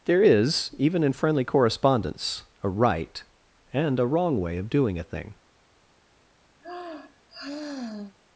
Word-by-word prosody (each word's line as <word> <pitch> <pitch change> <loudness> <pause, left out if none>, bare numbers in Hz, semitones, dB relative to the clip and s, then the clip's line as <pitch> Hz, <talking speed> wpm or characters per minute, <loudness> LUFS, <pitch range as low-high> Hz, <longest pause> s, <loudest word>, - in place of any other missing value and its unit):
There 175 +2 +4
is, 120 +10 +4
even 155 +4 +1
in 140 - +3
friendly 145 0 0
correspondence, 125 -2 +1 0.2
a 100 - -2
right 100 -4 -1 0.5
and 140 -1 0
a 125 -1 +2
wrong 160 - 0
way 85 0 -5
of 95 +4 -7
doing 120 -10 0
a 85 - -8
thing. - - -12
130 Hz, 115 wpm, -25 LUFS, 105-150 Hz, 0.5 s, There